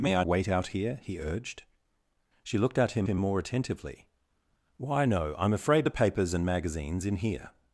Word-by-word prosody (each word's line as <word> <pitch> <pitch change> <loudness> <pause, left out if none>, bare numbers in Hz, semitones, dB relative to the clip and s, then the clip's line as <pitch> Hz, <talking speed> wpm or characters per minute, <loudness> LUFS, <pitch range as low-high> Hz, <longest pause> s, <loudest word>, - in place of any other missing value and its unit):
"May 95 - +3
I 90 - +4
wait 90 +3 +1
out 90 -1 +1
here?" 115 +6 -3
he 95 -5 -8
urged. 80 +1 -6 0.8
She - - -3
looked 130 +4 +1
at 125 -2 +4
him 110 -5 0
him 95 -1 0
more 95 0 +1
attentively. 125 +6 -5 0.7
"Why, 140 +2 +1
no, 80 -10 +1
I'm 100 +4 +3
afraid 150 +8 +4
the - - +5
papers 100 -7 +1
and 85 0 0
magazines 90 0 -2
in 100 0 0
here." 110 -3 -4
95 Hz, 185 wpm, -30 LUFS, 90-120 Hz, 0.8 s, the